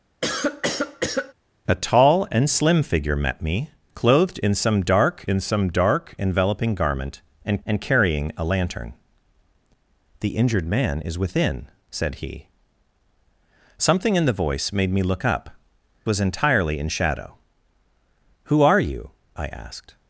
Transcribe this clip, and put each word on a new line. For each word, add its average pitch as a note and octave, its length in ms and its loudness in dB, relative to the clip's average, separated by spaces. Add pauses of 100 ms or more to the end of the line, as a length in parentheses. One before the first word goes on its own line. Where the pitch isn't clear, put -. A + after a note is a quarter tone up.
(1700)
A F#2 60 2
tall C#3+ 560 4
and C3 180 2
slim D#3+ 340 2
figure D2 340 0
met C#2+ 260 -2
me, F#2 280 -2 (240)
clothed D3+ 440 2
in G2+ 160 0
some G#2 280 0
dark A2 440 0
in G2 160 0
some G2 300 0
dark F#2 480 0
enveloping G2 580 0
garment, C#2 460 -2 (240)
and G2+ 200 -2
and G#2+ 160 -2
carrying E2 560 0
a E2 80 -4
lantern. E2+ 500 -2 (1300)
"The - 160 -2
injured G#2+ 300 2
man F2 360 -2
is E2 160 -6
within," F#2 520 -2 (200)
said C#2+ 260 -4
he. C2+ 320 -12 (1300)
Something F#3+ 380 2
in E3+ 100 2
the C3 60 4
voice D#2 400 -2
made F#2+ 180 0
me F#2+ 120 2
look F2+ 220 -2
up. A2+ 260 -4 (560)
Was G2+ 140 -2
entirely F#2+ 580 0
in D2 100 -4
shadow. D2+ 500 -4 (1040)
"Who D3+ 180 2
are F3 180 6
you?" C2+ 300 -6 (260)
I D#2+ 120 -6
asked. - 480 -16 (140)